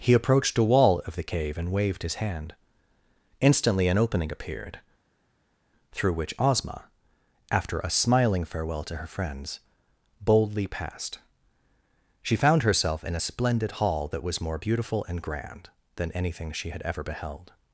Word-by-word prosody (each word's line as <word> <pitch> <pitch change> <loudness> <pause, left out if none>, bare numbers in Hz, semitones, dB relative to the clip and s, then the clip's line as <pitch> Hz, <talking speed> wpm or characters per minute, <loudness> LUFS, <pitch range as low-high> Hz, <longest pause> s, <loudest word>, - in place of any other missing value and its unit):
He 125 - +6
approached 130 +3 +4
a 115 - +6
wall 120 -5 +7
of 95 - -9
the 85 - -6
cave 75 -2 -4
and 85 +1 -4
waved 100 -1 0
his 85 -2 -3
hand. 85 -7 -6 0.8
Instantly 120 -9 +5
an 90 +3 +3
opening 90 -9 +1
appeared, - - -9 1.1
through 95 -3 0
which 80 -2 -4
Ozma, 130 -2 +1 0.7
after - - 0
a - - -5
smiling 120 -8 +4
farewell 80 -1 -6
to 85 - -8
her 85 +2 -8
friends, 75 -6 -7 0.6
boldly 105 -1 +3
passed. - - -7 1.0
She 115 - +1
found 150 +3 +5
herself 80 -7 +2
in 85 - -4
a 85 - -1
splendid 120 -3 -1
hall 80 -8 -1
that 80 - -6
was 85 0 -3
more 80 -1 -4
beautiful 110 +3 -2
and 85 -1 -6
grand 75 -3 -9 0.3
than 85 -2 -4
anything 85 -2 -5
she - - -6
had - - -9
ever - - -5
beheld. - - -10
90 Hz, 155 wpm, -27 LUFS, 80-110 Hz, 1.1 s, wall